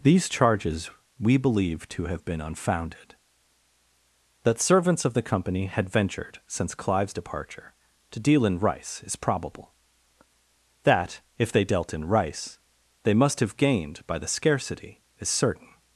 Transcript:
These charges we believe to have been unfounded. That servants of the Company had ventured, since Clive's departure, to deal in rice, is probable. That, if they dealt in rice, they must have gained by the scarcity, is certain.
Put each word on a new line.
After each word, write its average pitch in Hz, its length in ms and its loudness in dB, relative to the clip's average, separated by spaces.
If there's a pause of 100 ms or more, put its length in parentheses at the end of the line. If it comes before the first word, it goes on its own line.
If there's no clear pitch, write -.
These 170 260 6
charges 98 600 0 (300)
we 120 180 4
believe 98 520 0
to - 160 -6
have 82 200 -6
been 82 160 -4
unfounded. 82 720 -6 (1300)
That 113 180 0
servants 180 460 2
of 123 80 0
the 120 80 2
Company 95 460 -2
had 95 240 -4
ventured, - 560 -2
since - 260 -4
Clive's 98 400 -2
departure, - 640 -12 (340)
to - 100 -10
deal 139 240 4
in 95 140 2
rice, 87 480 -2
is - 100 -8
probable. - 600 -6 (1080)
That, 95 380 2 (160)
if 117 140 0
they 104 120 4
dealt 95 300 -2
in 78 120 -6
rice, 90 520 -2 (460)
they 107 100 2
must 135 280 2
have 107 160 -2
gained 95 500 0
by 85 100 -4
the - 100 -8
scarcity, - 760 -2 (160)
is 104 100 -6
certain. - 400 -2 (260)